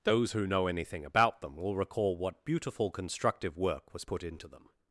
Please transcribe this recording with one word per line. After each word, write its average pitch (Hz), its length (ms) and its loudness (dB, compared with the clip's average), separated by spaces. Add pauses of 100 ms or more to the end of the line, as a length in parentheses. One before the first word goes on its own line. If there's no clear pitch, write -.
Those 110 280 4
who 104 160 0
know 95 180 2
anything 85 400 -4
about 110 360 4
them 71 160 -10
will 95 180 -4
recall 98 420 0
what 90 260 -6
beautiful 143 460 -2
constructive 92 640 -2
work 85 380 -2
was - 100 -10
put - 240 -6
into 82 240 -10
them. 67 220 -20 (220)